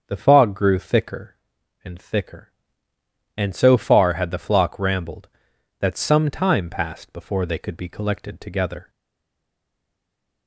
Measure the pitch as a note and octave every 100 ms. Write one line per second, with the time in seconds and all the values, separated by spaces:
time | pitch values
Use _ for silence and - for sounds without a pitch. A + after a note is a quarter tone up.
0 | _ G#2 - C#3+ A2+ G2 G2 F#2 - A2+
1 | - F#2 G2+ _ _ _ _ _ F#2 E2+
2 | _ G#2+ - E2+ - _ _ _ _ _
3 | _ _ _ - G2+ - B2+ B2+ - A2+
4 | F#2 E2+ F2+ F2 - G2+ F2 - F#2+ F#2+
5 | E2 - _ _ _ _ _ _ G2 -
6 | - D3+ D#3 - F#3+ C3 E2+ - E2 D#2+
7 | - - - G2 F2 E2 - E2 F2 -
8 | G#2 G2+ - E2 - F#2 F2+ - - _
9 | _ _ _ _ _ _ _ _ _ _
10 | _ _ _ _